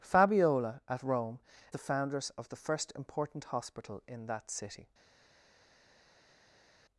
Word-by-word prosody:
Fabiola, 165 Hz, -, +6 dB
at 125 Hz, +1 st, -4 dB
Rome, 125 Hz, -2 st, 0 dB, 0.3 s
the 145 Hz, -, -8 dB
foundress 140 Hz, -1 st, -1 dB
of 115 Hz, 0 st, -12 dB
the -, -, -10 dB
first 155 Hz, -1 st, -2 dB
important 150 Hz, +1 st, -5 dB
hospital 115 Hz, -5 st, -7 dB
in 120 Hz, -2 st, -11 dB
that 110 Hz, -1 st, -6 dB
city. 100 Hz, -1 st, -7 dB
135 Hz, 110 wpm, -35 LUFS, 115-145 Hz, 0.3 s, Fabiola